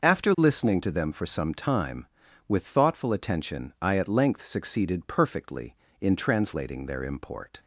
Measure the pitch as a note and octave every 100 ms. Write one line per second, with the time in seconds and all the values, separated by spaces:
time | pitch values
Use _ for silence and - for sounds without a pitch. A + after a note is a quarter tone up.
0 | D#3 F#3 G#3 F3+ D#3 - A#2 F#2 F#2+ D#2+
1 | D#2 - E2+ - D#2+ D#2 - B2 D2 B1+
2 | - _ _ _ - G2 - C#3 D3+ -
3 | B2+ G2+ - E2+ - C2+ B1+ _ F2+ G2
4 | F#2 A2 C#3 - - G#2 - A#2 F2 F2+
5 | - - D#3+ - - C2 A#1 _ _ _
6 | F#2+ F#2+ - A2 G#2+ D#2 C2 C2 C2+ C2
7 | C2 C#2+ - G#1+ G1+ -